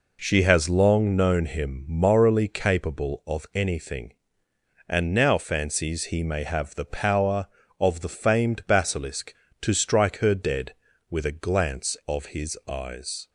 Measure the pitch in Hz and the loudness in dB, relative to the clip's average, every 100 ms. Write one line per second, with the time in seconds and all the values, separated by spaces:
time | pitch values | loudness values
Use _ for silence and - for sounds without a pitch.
0 | _ _ - 101 90 87 80 90 101 107 | _ _ 2 4 6 4 4 4 4 4
1 | 104 95 92 90 82 78 71 65 71 82 | 2 2 2 2 0 -4 -6 -6 -6 2
2 | 92 110 113 110 107 - 104 92 - 69 | 4 6 6 4 -2 -2 0 0 -2 -6
3 | 71 71 - 76 - 98 98 82 - 67 | -6 -6 -6 -8 -4 -4 -2 -4 -6 -10
4 | 58 _ _ _ _ _ _ _ - 87 | -10 _ _ _ _ _ _ _ -4 -2
5 | 85 101 139 101 - 80 73 - 78 80 | 0 2 2 2 0 -4 -2 -4 -4 -4
6 | - 85 82 76 73 80 73 - 73 - | -4 -4 -2 -4 -4 -4 -6 -8 -10 -4
7 | 104 101 98 101 95 _ _ _ 95 85 | 0 0 0 -2 -6 _ _ _ 0 0
8 | 85 - - 110 117 113 - 101 - 76 | -10 -2 2 2 2 -2 2 2 2 -6
9 | 67 - - _ _ _ - 98 - 110 | -6 -10 -14 _ _ _ -2 0 2 4
10 | 101 - 110 95 80 67 64 - _ _ | 2 2 0 2 -2 -4 -6 -14 _ _
11 | _ 82 73 78 - 98 80 65 - - | _ -4 -4 -4 -2 0 0 -2 -8 -8
12 | - 73 - 76 76 - - 67 64 62 | -6 -6 -6 -8 -8 -10 -10 -8 -8 -12
13 | 65 - - | -12 -12 -12